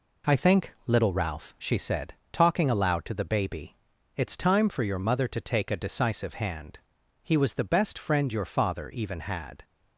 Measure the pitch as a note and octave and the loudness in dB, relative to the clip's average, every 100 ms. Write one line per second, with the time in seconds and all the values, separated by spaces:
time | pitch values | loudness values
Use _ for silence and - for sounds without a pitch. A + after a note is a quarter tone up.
0 | _ _ - C#3+ F3+ G3 - _ - A#2 | _ _ 2 4 6 4 2 _ 2 4
1 | G#2+ F2+ E2 D2+ - - - A2+ - E2+ | 4 2 -2 -4 -12 -12 -2 -2 0 -2
2 | C#2 - _ - E3+ - C#3+ G#2+ F#2+ F2 | -4 -14 _ 2 4 4 0 2 2 0
3 | - G2+ F2 G#2+ F#2+ E2 D2+ _ _ _ | -2 -6 0 0 -2 -6 -12 _ _ _
4 | _ - B2+ - F3+ G3+ G#3+ - G#2+ F#2 | _ -4 -4 0 2 4 2 0 -2 0
5 | G2 B2 B2+ A2+ - A#2 - G2 G2 - | 0 0 0 -4 -2 -2 0 -4 -2 0
6 | A#2+ G#2 - - G#2 D#2+ D2+ - _ _ | 0 0 -6 -6 -6 -6 -12 -18 _ _
7 | _ _ - D#3 C3+ - G#2+ F3 G#3+ - | _ _ 0 2 2 0 0 0 0 -6
8 | - D3 C#3 G#2+ F#2 - G2+ E2 D2 - | -2 0 0 -2 -2 0 0 -2 -8 -6
9 | G2 F2 F#2 F2+ C#2 - - _ _ | -6 -6 -6 -6 -8 -16 -20 _ _